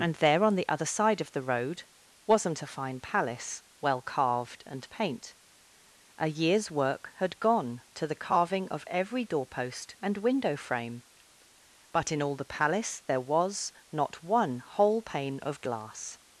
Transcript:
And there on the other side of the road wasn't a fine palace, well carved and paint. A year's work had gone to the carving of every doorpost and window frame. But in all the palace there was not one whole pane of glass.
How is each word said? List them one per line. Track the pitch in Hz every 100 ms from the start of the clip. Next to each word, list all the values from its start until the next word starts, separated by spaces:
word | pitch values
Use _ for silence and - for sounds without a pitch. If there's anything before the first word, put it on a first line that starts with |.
And | 170
there | 151 156 160
on | 214
the | 190 -
other | 151 160
side | - 214 208
of | 156
the | 143
road | 131 120 127 170 - - - _
wasn't | - 214 185 156
a |
fine | 143 - 135 131
palace, | - 208 139 123 - - _ -
well | 147 127
carved | - - 127 123 120 -
and | - 131 -
paint. | - 220 117 - - - _ - - - - _ -
A | 156
year's | 151 160 196 -
work | 147 135 - - -
had | 185 -
gone | 220 226 127 120 -
to | - 156
the |
carving | 151 - 170 170 190 185
of | 151 -
every | 180 196 247
doorpost | 226 151 127 - 127 - - -
and | 202 202
window | 226 269 233
frame. | 147 - 123 117 120 - - - _ - - - - -
But | 170 147
in | 151
all | 143
the | 135
palace | 139 - 151 190 226 -
there | - 135
was | 127 156 185 202 - - -
not | 151 139 -
one | 165 233 180 123
whole | - - 208 220
pane | - 151 139 135
of | - 143
glass. | 131 113 110 - - - - -